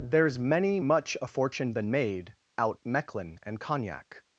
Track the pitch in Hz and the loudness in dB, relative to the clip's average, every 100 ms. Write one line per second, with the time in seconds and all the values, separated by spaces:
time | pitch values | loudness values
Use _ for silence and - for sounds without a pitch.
0 | 123 156 160 123 123 160 196 196 139 156 | 4 4 4 2 2 2 2 2 4 2
1 | - - 127 - 131 - 131 113 104 135 | 2 -6 -4 0 0 0 -2 0 0 0
2 | 113 95 87 - _ - 113 104 117 135 | 0 -2 -8 -20 _ -2 0 0 -2 -2
3 | - 107 87 80 104 110 - 143 104 69 | -2 -8 -8 -12 -10 -10 -4 -2 -2 -6
4 | - - _ | -12 -20 _